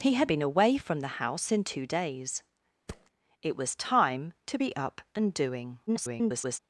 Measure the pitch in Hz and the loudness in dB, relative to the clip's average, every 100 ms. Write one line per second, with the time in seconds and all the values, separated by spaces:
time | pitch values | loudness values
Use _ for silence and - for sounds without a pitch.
0 | 269 254 294 151 143 156 220 269 - 156 | 4 4 2 2 2 4 6 4 0 -4
1 | 135 - 120 147 - 214 190 147 131 165 | -4 -4 -4 -2 0 0 0 -4 -2 -2
2 | 170 131 131 - _ _ _ _ - - | -2 -6 -8 -10 _ _ _ _ -16 -16
3 | _ _ _ _ 160 131 127 - - 254 | _ _ _ _ -4 -2 -4 -4 2 4
4 | 151 131 156 - - 254 262 - 135 - | 4 2 -8 -12 -6 -2 -2 -2 -4 -6
5 | - - 214 170 135 127 123 123 - 226 | -10 0 0 2 -2 -2 -8 -10 -4 -2
6 | - 117 226 - 131 - | -2 0 0 0 -4 -4